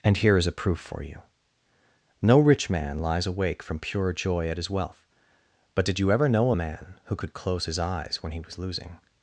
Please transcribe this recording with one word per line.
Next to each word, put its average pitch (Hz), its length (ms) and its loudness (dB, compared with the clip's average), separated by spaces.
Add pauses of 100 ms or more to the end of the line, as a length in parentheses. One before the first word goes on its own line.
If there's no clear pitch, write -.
And 101 140 6
here 104 200 6
is 87 100 4
a 85 40 0
proof 87 280 -2
for - 240 -12
you: 78 180 -14 (1000)
no 117 180 8
rich 147 300 4
man 76 300 -2
lies 85 280 0
awake 92 340 -2
from 80 180 -6
pure 95 340 -2
joy 85 360 -2
at 82 80 -4
his 87 120 -6
wealth, 95 340 -6 (720)
but 95 100 2
did 95 140 0
you 98 120 2
ever 127 160 2
know 120 240 2
a 123 40 2
man 85 420 -6 (100)
who 101 100 -6
could - 180 -8
close 90 320 -4
his 82 140 -6
eyes 87 440 -4
when 80 100 -8
he 82 80 -8
was - 180 -16
losing?" 87 380 -8 (260)